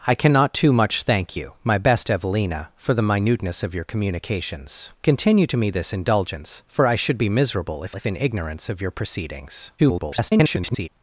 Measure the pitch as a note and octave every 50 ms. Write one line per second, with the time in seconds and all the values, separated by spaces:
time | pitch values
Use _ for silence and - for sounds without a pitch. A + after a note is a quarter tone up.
0 | - - B2 - - D3+ C#3+ C3+ C#3+ C3+ - - - D3+ B2+ A#2 A2 G2+ - -
1 | - - A#2 G2 F2+ - - E2+ C#2 C2 - _ _ A2+ G#2+ G2 G2+ C3 A#2+ -
2 | - - G#2+ F2+ - F#2+ F#2+ G#2+ G#2 F2+ E2 D2+ D2+ - _ _ - - B2+ A2+
3 | G#2+ G#2 G#2 G2+ G2+ A2+ A#2+ - - F2+ E2+ - - F#2 F2 F2 D#2+ - - A2
4 | G#2 G2 F2 E2+ - - A2 F2+ - - E2+ C#2+ C#2 - - - - - - _
5 | - D#3+ C#3+ - - G#3+ A3 G3+ F3 - - B2 A2 G#2 F2+ F#2 E2+ - - F#2+
6 | F2 A2+ A2 G#2 F#2+ - - D2+ D#2 - - - _ _ - - C#3 A#2+ A#2 A2
7 | - - C3+ G#2+ A#2 G2+ G2+ B2 C#3+ B2 - G2 F2 - D#2 C#2+ E2+ F#2 - G2
8 | - A#2 F#2+ E2 C#3 C#3 A2 G2 D#2+ D#2 D#2 D#2 - - G#2+ F2 G2 F#2 - -
9 | G#2+ - - G#2 E2 C#2+ C#2+ C#2 C#2 - - - - - _ - D#3 C#3 F2+ E2+
10 | - D2+ - - - - A3 G#3+ D#3 - - - F2 - - - E2+ - _ _